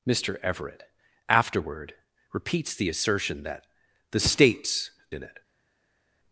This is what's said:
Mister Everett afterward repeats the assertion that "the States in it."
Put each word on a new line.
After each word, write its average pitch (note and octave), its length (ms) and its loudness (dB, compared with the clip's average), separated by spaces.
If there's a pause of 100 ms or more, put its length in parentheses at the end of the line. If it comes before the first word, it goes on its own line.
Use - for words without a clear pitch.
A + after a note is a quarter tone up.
Mister A2+ 340 -2
Everett D#2 500 -6 (400)
afterward D#2 640 0 (400)
repeats - 400 -4
the F#2 160 -2
assertion D#2+ 540 -2
that D2+ 240 -10 (440)
"the A2 80 0
States - 720 4 (220)
in C#2 80 -10
it." - 160 -18 (960)